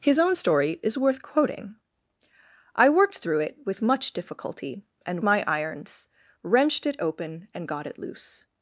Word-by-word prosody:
His 285 Hz, 0 st, +5 dB
own 350 Hz, +3 st, +4 dB
story 155 Hz, -, +2 dB
is 220 Hz, +5 st, 0 dB
worth 265 Hz, -1 st, +1 dB
quoting. 265 Hz, -10 st, -1 dB, 1.0 s
"I 265 Hz, -, +7 dB
worked 390 Hz, +5 st, +4 dB
through 155 Hz, -2 st, -1 dB
it 155 Hz, -, -4 dB
with 195 Hz, +3 st, -5 dB
much 265 Hz, +3 st, +2 dB
difficulty, 200 Hz, -, -9 dB, 0.2 s
and 180 Hz, 0 st, -4 dB
my 205 Hz, 0 st, +4 dB
irons 155 Hz, +1 st, -1 dB, 0.3 s
wrenched 290 Hz, +5 st, +3 dB
it 285 Hz, -1 st, -1 dB
open 160 Hz, +3 st, -5 dB
and 170 Hz, -, -8 dB
got 150 Hz, -1 st, -6 dB
it -, -, -11 dB
loose. -, -, -8 dB
220 Hz, 160 wpm, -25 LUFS, -, 1.0 s, I